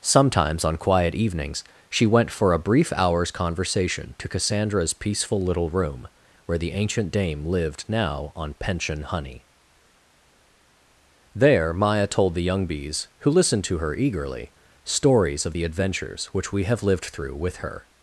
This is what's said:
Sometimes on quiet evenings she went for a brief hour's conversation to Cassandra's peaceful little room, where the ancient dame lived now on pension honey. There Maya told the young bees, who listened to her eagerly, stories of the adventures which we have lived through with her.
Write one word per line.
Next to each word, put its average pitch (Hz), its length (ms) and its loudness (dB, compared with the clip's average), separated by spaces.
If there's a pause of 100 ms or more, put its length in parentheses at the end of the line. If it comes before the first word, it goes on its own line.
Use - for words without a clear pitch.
Sometimes 87 640 4
on 80 120 0
quiet 90 360 2
evenings 82 500 -4 (240)
she - 200 2
went 110 240 4
for 95 220 2
a 82 60 2
brief 120 340 2
hour's 87 360 0
conversation 90 880 -2
to - 100 -12
Cassandra's 101 680 0
peaceful 104 480 -2
little 87 260 0
room, 73 380 -2 (400)
where 85 100 0
the 80 140 -4
ancient 101 400 -2
dame 80 340 -2
lived 85 420 -2
now 76 480 -4
on 78 200 -8
pension 78 480 -4
honey. 67 420 -8 (1900)
There 101 360 6
Maya 101 360 2
told 95 260 2
the 87 100 -2
young 92 220 0
bees, 76 440 -8 (100)
who - 100 2
listened 143 360 2
to 92 120 -2
her 78 160 -2
eagerly, 73 580 -4 (320)
stories 95 600 2
of 82 80 -4
the 82 140 -2
adventures 90 640 -4
which - 260 -4
we 101 100 0
have 101 220 -2
lived 95 200 2
through 67 300 -8
with 85 220 -4
her. - 320 -10 (140)